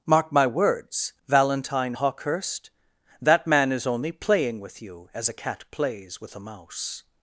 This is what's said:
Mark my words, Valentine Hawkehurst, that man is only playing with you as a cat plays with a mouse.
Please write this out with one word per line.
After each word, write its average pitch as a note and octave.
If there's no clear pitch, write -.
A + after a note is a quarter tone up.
Mark D#3+
my C#3+
words, B2+
Valentine C3+
Hawkehurst, C#3
that D#3+
man C#3
is B2+
only C3
playing C3+
with G2
you F2+
as A#2
a A#2
cat -
plays G#2+
with G#2
a G2+
mouse. G2+